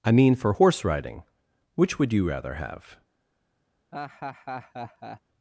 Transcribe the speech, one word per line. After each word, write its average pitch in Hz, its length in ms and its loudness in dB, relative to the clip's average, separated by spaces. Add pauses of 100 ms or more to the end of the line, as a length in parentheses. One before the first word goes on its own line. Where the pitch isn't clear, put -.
"I 120 80 2
mean 127 240 6
for 110 180 0
horse 185 340 2
riding, 73 400 -4 (520)
which - 220 0
would 127 140 0
you 98 160 0
rather 65 260 -6
have?" - 440 -12 (2500)